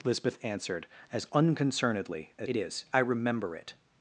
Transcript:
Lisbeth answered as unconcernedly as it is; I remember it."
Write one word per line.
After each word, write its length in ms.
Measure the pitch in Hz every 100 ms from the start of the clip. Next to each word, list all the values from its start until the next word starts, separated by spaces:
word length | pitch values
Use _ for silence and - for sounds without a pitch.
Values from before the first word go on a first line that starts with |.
Lisbeth 400 | 127 117 131 -
answered 440 | 117 104 - 87 - - -
as 160 | 117 -
unconcernedly 1000 | 151 165 147 139 - 123 101 90 82 78 -
as 100 | 120
it 100 | 117
is; 300 | 85 - -
I 80 | 131
remember 560 | 123 117 120 120 98 82
it." 180 | - - _ _